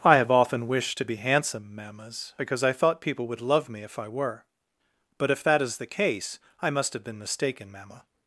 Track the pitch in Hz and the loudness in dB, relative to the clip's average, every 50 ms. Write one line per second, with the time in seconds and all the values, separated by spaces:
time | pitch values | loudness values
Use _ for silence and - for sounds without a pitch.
0 | - 175 156 135 120 117 127 123 123 - - 117 117 120 131 131 - - - - | 10 10 8 8 8 6 6 6 6 4 2 -6 -4 -2 -2 -2 -2 -4 -4 -6
1 | 127 110 117 101 107 131 139 147 147 - - 113 104 104 104 104 107 104 104 104 | -4 -6 -6 -6 0 2 2 2 2 0 -8 -8 -12 -12 -14 -14 -14 -14 -16 -16
2 | 110 113 113 - - - _ - 139 - 139 120 131 131 127 - 175 160 165 - | -16 -14 -12 -12 -14 -14 _ -10 -4 -4 -2 0 2 0 2 4 2 2 2 0
3 | - 156 135 123 120 117 120 113 117 127 143 156 139 120 110 104 104 110 - - | -4 -6 -4 -4 -4 -6 -6 -6 0 2 2 2 2 -2 -12 -12 -12 -12 -10 -10
4 | 110 107 110 135 139 127 107 110 _ _ _ _ _ _ _ _ _ _ _ _ | -10 -8 -6 -4 -4 -4 -4 -8 _ _ _ _ _ _ _ _ _ _ _ _
5 | _ _ _ _ 139 135 139 - - 156 151 151 139 120 113 - 123 - - - | _ _ _ _ 0 0 0 2 4 4 4 4 2 -2 -4 -8 -10 -8 -2 0
6 | 202 180 113 98 - - - - _ _ _ _ - 160 143 139 135 - - 120 | 0 0 0 -2 -6 -10 -12 -14 _ _ _ _ -4 0 0 0 -2 -2 -4 -8
7 | 101 120 110 104 104 - - - 147 135 123 - 107 98 98 98 98 104 117 131 | -10 -10 -12 -10 -8 -8 -4 -2 -2 -2 -2 -6 -16 -18 -18 -18 -18 -20 -20 -20
8 | _ _ _ _ _ | _ _ _ _ _